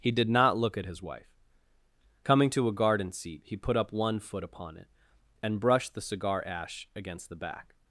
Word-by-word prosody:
He 120 - +2
did 120 -1 +2
not 125 0 +6
look 115 -2 -1
at 95 -2 -5
his 90 +1 -12
wife. 80 -7 -13 0.9
Coming 140 0 +6
to 135 -3 +2
a 110 - 0
garden 100 -3 +2
seat, 85 -4 -10
he 110 - -8
put 120 +4 -1
up 110 -2 -1
one 110 0 0
foot 105 +1 -9
upon - - -13
it, - - -20 0.6
and 105 -1 -1
brushed 125 +3 +3
the 110 - -9
cigar 100 -2 -3
ash 85 -2 -8
against 90 -4 -11
the 85 - -13
back. 80 - -11
105 Hz, 205 wpm, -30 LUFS, 95-115 Hz, 0.9 s, not